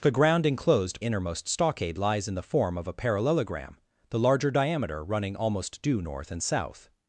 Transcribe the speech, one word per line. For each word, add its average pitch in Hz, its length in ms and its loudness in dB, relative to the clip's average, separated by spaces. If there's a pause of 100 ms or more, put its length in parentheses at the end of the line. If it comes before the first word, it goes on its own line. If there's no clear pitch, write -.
The 151 80 4
ground 151 380 4
enclosed 123 560 2
innermost 92 440 -2
stockade 95 520 0
lies 104 280 0
in 98 60 -4
the 90 80 -4
form 92 360 0
of 85 100 -6
a 87 60 -6
parallelogram, 107 840 -2 (320)
the 120 80 -2
larger 131 320 4
diameter 135 540 0
running 98 320 -2
almost 104 480 -2
due 127 180 2
north 76 320 -6
and 87 100 -6
south. - 480 -4 (200)